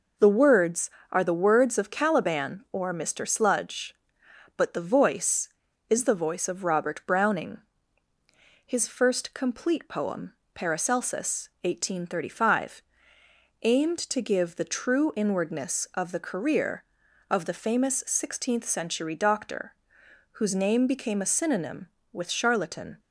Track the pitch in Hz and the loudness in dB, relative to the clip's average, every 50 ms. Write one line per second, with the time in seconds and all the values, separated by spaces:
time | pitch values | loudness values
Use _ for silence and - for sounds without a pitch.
0 | _ _ _ _ 220 208 202 220 285 294 254 196 175 170 170 - - - - - | _ _ _ _ 6 6 8 8 6 8 8 6 6 2 0 -4 -8 -8 -10 -20
1 | - _ - 185 180 175 170 170 185 208 214 240 269 240 - 233 196 - - - | -14 _ -2 0 2 2 0 2 4 6 6 6 4 4 2 -2 -4 -4 -4 -2
2 | 294 320 320 254 175 175 165 147 139 139 - 196 - _ - 196 180 185 175 165 | 0 2 2 2 2 0 -2 -2 -4 -6 -8 -12 -12 _ -6 -4 -4 -4 -4 -4
3 | 151 - - - 220 - - - 220 202 175 - 87 - - - - - _ _ | -6 -6 -6 -6 -4 -4 -2 2 4 4 4 2 0 -6 -10 -12 -12 -12 _ _
4 | _ _ _ _ _ - - - - _ _ - 180 - - 170 170 170 226 285 | _ _ _ _ _ -20 -20 -20 -20 _ _ -2 -2 0 0 -8 -2 2 4 4
5 | 254 175 - - - - - - - - _ _ _ _ _ _ _ _ 226 233 | 4 4 2 0 -2 -2 -2 -2 -4 -8 _ _ _ _ _ _ _ _ 0 2
6 | 262 - 220 170 165 156 170 180 - - 180 185 196 175 156 151 151 151 151 - | 2 0 0 2 0 -4 -2 -4 -4 -6 -6 -4 0 2 2 2 2 -2 -6 -6
7 | _ - 185 185 202 214 214 165 - - - - _ _ _ _ _ _ _ _ | _ 0 2 4 4 2 2 -2 -4 -8 -12 -16 _ _ _ _ _ _ _ _
8 | _ _ _ _ _ _ _ _ _ _ _ _ _ _ - 240 - - - - | _ _ _ _ _ _ _ _ _ _ _ _ _ _ -2 -2 -2 -4 0 2
9 | 247 254 247 - - - _ - 262 254 226 - - 339 339 269 - _ - - | 2 2 2 0 -8 -10 _ -4 -4 -4 -4 -2 0 0 0 0 -2 _ -6 -4
10 | 143 - - - - 180 _ _ _ _ _ - 185 170 156 156 - - 247 254 | -4 -4 -4 -8 -10 -14 _ _ _ _ _ -4 -2 -2 -2 0 0 0 0 0
11 | 247 - - 131 - - - - - - _ _ - 180 175 - - - 190 180 | 0 -4 -6 -4 -4 -6 -6 -6 -10 -14 _ _ -4 -4 -2 -2 -4 -4 -4 -6
12 | 175 170 185 170 147 - - - 226 220 185 - 80 - - - _ _ _ _ | -6 -4 -6 -6 -6 -6 -2 0 2 4 4 2 0 -6 -12 -20 _ _ _ _
13 | _ _ _ _ _ _ _ _ _ _ _ _ - 226 240 269 302 330 349 330 | _ _ _ _ _ _ _ _ _ _ _ _ 0 2 4 4 2 0 -2 -4
14 | - - - 262 214 - 202 185 175 170 - - 165 - - - - 247 254 277 | -6 -4 -4 -6 0 0 2 2 2 -2 -2 -8 -6 -6 -6 -6 0 0 2 2
15 | 302 311 - 208 214 208 196 180 165 165 165 147 135 180 - - - - - 185 | 2 0 0 0 0 0 0 0 -2 -2 -4 -8 -6 -6 -6 -6 -6 -6 -4 -6
16 | 185 175 180 165 - - - 185 220 302 302 208 - - 92 - _ _ _ _ | -4 -4 -6 -8 -8 -6 -8 -4 -2 0 0 0 0 -2 -6 -10 _ _ _ _
17 | _ _ _ _ _ _ - 196 165 185 170 - - 220 233 247 262 269 254 - | _ _ _ _ _ _ -2 -2 -2 -4 -8 -4 -2 0 0 2 0 0 -2 -4
18 | - - - - - 285 - - - 254 240 233 - - - - 165 170 - - | -4 -2 -4 -4 -4 -4 -8 -6 -2 -2 -2 -2 -2 -4 -4 -4 -4 -6 -6 -6
19 | 165 160 160 160 208 208 214 208 - - - - - - _ _ _ _ _ _ | -4 -6 -4 2 2 2 2 2 -2 -10 -10 -10 -10 -12 _ _ _ _ _ _
20 | - - - _ _ _ _ - 220 190 196 190 190 202 220 247 254 254 269 269 | -20 -20 -20 _ _ _ _ -2 -2 0 0 0 2 2 4 4 4 2 2 -2
21 | - 226 208 202 190 185 - - 330 320 277 185 151 123 - - 180 _ _ _ | -2 -4 -2 -2 0 0 0 0 2 2 0 0 -2 -6 -10 -12 -14 _ _ _
22 | _ _ - - 175 - - - - 240 240 214 165 - - - - - - _ | _ _ -8 -8 -6 -4 -4 2 2 2 2 2 0 -4 -8 -12 -12 -14 -16 _
23 | _ _ | _ _